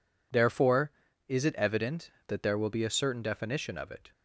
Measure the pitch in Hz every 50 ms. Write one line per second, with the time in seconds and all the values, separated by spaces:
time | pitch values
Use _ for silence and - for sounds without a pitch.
0 | _ _ _ _ _ _ - 120 117 120 - - 143 127 123 135 147 147 _ _
1 | _ _ _ _ _ - 135 131 139 156 156 - 104 104 107 107 110 120 160 170
2 | - - _ _ _ - 104 98 - 104 104 104 107 110 104 113 110 110 - -
3 | 143 139 123 120 107 110 104 - 117 107 127 156 - - 95 76 69 - 73 -
4 | _ - _ _